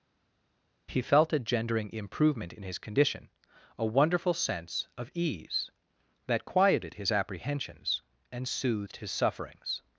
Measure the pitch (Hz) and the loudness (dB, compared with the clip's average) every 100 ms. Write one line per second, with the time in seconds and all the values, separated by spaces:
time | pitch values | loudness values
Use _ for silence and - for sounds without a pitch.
0 | _ _ _ _ _ _ _ _ - 127 | _ _ _ _ _ _ _ _ -4 -2
1 | - 147 160 151 117 113 113 113 107 110 | 4 4 6 0 0 -2 2 0 0 -6
2 | 101 - 151 131 87 107 95 90 - 104 | -8 2 2 4 -6 -8 -8 -8 -2 2
3 | 143 - - _ _ - - - 110 117 | 2 0 -12 _ _ -20 -20 -2 2 4
4 | 156 175 185 165 - 90 85 - - - | 4 2 0 0 -2 -4 -6 -10 -10 -10
5 | 120 170 170 90 - - - _ _ _ | -8 -2 -2 -2 -4 -6 -6 _ _ _
6 | _ _ - 117 - 185 196 139 92 - | _ _ -2 -2 0 4 4 4 -2 -4
7 | 98 104 - 90 135 143 - 80 - - | 0 0 0 -4 -4 -4 -6 -8 -4 -4
8 | _ _ _ 123 127 - 127 110 101 - | _ _ _ -8 -6 -2 0 0 -4 -8
9 | 101 - 117 - 73 82 - - _ | -8 0 0 0 -12 -10 -8 -8 _